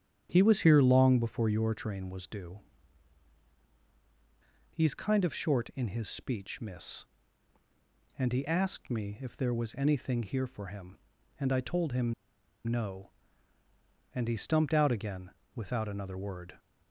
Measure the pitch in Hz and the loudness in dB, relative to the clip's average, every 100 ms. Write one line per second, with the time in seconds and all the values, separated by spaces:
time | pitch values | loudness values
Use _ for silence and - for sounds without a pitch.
0 | _ _ - 180 202 208 160 151 127 127 | _ _ 2 4 6 6 8 8 8 8
1 | 131 127 113 - 110 107 110 110 110 98 | 8 6 2 0 0 2 0 -2 -4 -6
2 | 92 95 - 104 85 101 - _ _ _ | -6 -8 -8 -8 -10 -14 -18 _ _ _
3 | _ _ _ _ _ _ _ _ _ _ | _ _ _ _ _ _ _ _ _ _
4 | _ _ _ _ _ _ _ - 160 - | _ _ _ _ _ _ _ -2 0 0
5 | - 214 180 - - 131 - - 117 110 | 0 2 0 -2 0 0 0 -4 -4 -4
6 | 110 - - 110 - - 110 87 - - | -6 -8 -6 -6 -6 -10 -10 -8 -10 -10
7 | - _ _ _ _ _ _ _ _ _ | -14 _ _ _ _ _ _ _ _ _
8 | _ - 127 123 147 170 190 - - 117 | _ -4 -2 0 -2 -2 -2 -4 -4 -4
9 | 101 101 131 - 127 117 117 - 143 147 | -4 -8 -12 -4 -2 -2 -4 0 0 0
10 | - 123 110 131 131 - 98 101 90 - | 0 -4 -2 -4 -4 -8 -10 -10 -12 -18
11 | _ _ _ _ 131 127 127 180 165 123 | _ _ _ _ -2 0 0 -2 0 0
12 | 120 117 _ _ _ _ - 120 107 95 | 0 -2 _ _ _ _ -4 -2 -2 -8
13 | 95 _ _ _ _ _ _ _ _ _ | -14 _ _ _ _ _ _ _ _ _
14 | _ 127 120 113 - 156 151 156 147 113 | _ -4 -2 -2 0 2 2 2 2 0
15 | 104 95 90 _ _ - 104 117 107 101 | -4 -8 -12 _ _ -10 -4 -2 -2 -4
16 | 95 92 101 92 90 - _ _ _ | -6 -6 -6 -8 -12 -18 _ _ _